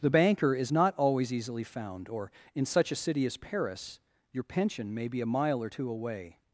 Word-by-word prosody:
The 145 - +4
banker 160 -2 +6
is 130 +2 -2
not 175 +5 +5
always 130 -3 +3
easily 120 -1 -4
found, 100 -6 -9
or 105 -3 -7 0.2
in 135 -2 +1
such 170 +4 +3
a - - -1
city 145 -5 0
as 125 - -2
Paris - - -5 0.3
your 130 -1 -4
pension 130 - -2
may 115 +1 -3
be 125 +1 -4
a - - -2
mile 135 +1 +1
or 110 - -6
two 130 0 -5
away. 110 -7 -7
130 Hz, 210 wpm, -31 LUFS, 115-145 Hz, 0.3 s, banker